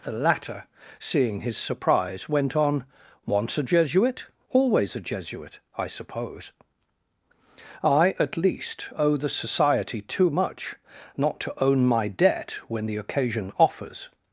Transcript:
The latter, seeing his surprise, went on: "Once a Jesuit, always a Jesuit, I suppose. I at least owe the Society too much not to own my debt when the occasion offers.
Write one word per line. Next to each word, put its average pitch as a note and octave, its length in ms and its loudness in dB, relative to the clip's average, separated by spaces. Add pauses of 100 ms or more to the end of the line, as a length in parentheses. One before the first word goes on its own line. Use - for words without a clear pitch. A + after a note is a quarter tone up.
The C3+ 80 -8
latter, A2+ 540 -2 (340)
seeing A2+ 420 0
his A2 160 -4
surprise, G2 680 -2
went C#3+ 280 0
on: D3 300 2 (400)
"Once G#2 320 0
a D3+ 60 0
Jesuit, E3+ 640 2 (240)
always A#3 460 4
a A#2+ 40 -4
Jesuit, F#2 600 -8 (180)
I F#2 100 -2
suppose. - 640 -10 (1300)
I E3+ 360 4
at C#3+ 180 0
least - 580 -2
owe D3+ 220 2
the C#3 120 -2
Society B2 720 0
too - 280 2
much - 460 -4 (420)
not C#3 240 0
to - 220 -4
own C3+ 220 4
my A#2 220 2
debt G2+ 600 0
when A2 180 -4
the G#2+ 120 -4
occasion G#2+ 600 -4
offers. - 500 0 (240)